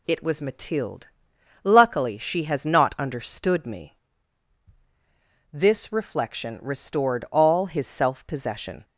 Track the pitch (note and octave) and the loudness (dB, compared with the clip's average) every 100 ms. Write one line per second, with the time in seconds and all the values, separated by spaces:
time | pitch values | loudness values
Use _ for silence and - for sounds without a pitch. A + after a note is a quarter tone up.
0 | - E3 D#3+ D3+ C#3 - - D3+ G#2+ F#2+ | -2 -2 -2 -4 -6 -8 -4 -2 -4 -8
1 | - _ _ _ _ _ G3 A3+ A#3 D#3 | -20 _ _ _ _ _ 6 8 8 2
2 | B2 G#2 - F3 D#3 C#3+ D#3 E3 C3+ - | -4 -4 -4 -4 -2 -2 2 4 4 0
3 | C3+ A#2+ - - F#3 F3+ A#2+ F#2+ D2+ _ | -6 -4 -6 -2 0 -2 -4 -12 -14 _
4 | _ _ _ _ _ _ _ _ _ _ | _ _ _ _ _ _ _ _ _ _
5 | _ _ _ _ _ D3 F#3+ G#3+ - A3 | _ _ _ _ _ 2 2 2 0 -4
6 | - D#3 A2+ - A#2 A2 C3 C3+ - D3+ | -4 -4 -4 -6 -8 -8 -6 -6 -2 0
7 | C3+ B2 A2 D3 D#3 F3 F#3+ D#3 C3 - | 0 -2 0 4 6 4 0 -2 -2 0
8 | C3 C3+ - C#3+ B2 G#2 - - - | 0 -2 -8 -6 -6 -6 -10 -10 -18